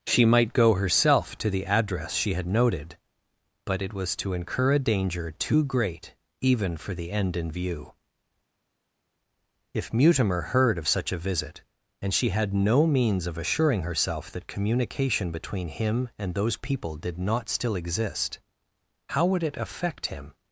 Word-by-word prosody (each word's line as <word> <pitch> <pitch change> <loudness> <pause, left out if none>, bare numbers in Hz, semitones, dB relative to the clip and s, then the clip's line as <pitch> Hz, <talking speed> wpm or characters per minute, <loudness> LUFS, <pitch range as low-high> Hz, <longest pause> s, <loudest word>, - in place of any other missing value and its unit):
She 120 - +6
might 120 0 +5
go 115 -3 +6
herself 95 -2 +4
to 110 - -1
the 95 -1 -2
address 100 -3 0
she - - +1
had 90 0 -4
noted, 90 -6 0 0.7
but 95 0 -2
it 95 +3 -5
was 95 -2 -1
to 95 -2 -2
incur 130 +10 0
a 145 - +4
danger 95 - -1
too 155 - +2
great 100 - -3 0.3
even 110 -10 +2
for 95 +5 -7
the 85 +1 -7
end 95 -4 -1
in 85 -2 -3
view. 90 -3 -6 1.8
If - - -5
Mutimer 120 - +3
heard 125 -8 +4
of 75 - -3
such - - +2
a 90 - -2
visit 90 -1 -4 0.4
and 100 -1 -2
she - - +3
had 100 0 -1
no 110 +11 +4
means 115 - +1
of 85 -1 -6
assuring 115 - +1
herself 80 -2 -1
that - - -9
communication 110 -1 -1
between 85 +2 -6
him 115 +8 -2
and 95 -3 -5
those 105 +3 0
people 105 - -5
did 85 +2 -6
not 110 +5 -2
still 115 -4 0
exist 90 +5 -2 0.7
how 170 - +2
would 180 -1 +1
it 150 -3 -2
affect 175 -3 -4
him? - - -11
100 Hz, 165 wpm, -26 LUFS, 90-120 Hz, 1.8 s, She